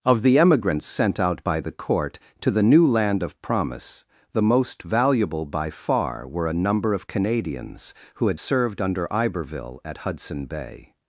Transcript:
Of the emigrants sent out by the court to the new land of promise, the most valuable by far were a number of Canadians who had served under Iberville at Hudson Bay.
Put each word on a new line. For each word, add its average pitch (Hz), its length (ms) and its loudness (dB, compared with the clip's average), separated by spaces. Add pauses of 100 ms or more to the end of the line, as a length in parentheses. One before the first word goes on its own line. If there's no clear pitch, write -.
Of 120 200 4
the 131 160 6
emigrants 104 480 4
sent 104 320 -2
out 90 260 0
by 80 160 0
the 80 120 -6
court - 480 -4 (200)
to 135 100 2
the 101 140 4
new 156 220 8
land 107 360 2
of 82 200 -6
promise, 76 640 -4 (260)
the 110 100 2
most 120 420 2
valuable 104 680 0
by 78 240 -4
far 67 560 -4
were 82 200 -2
a 80 60 -2
number 101 400 0
of 95 140 -4
Canadians 82 880 -4 (200)
who 117 120 0
had 90 120 0
served 123 440 -2
under 92 320 0
Iberville 78 720 -4
at 78 140 -10
Hudson 76 480 -6
Bay. 64 480 -10 (140)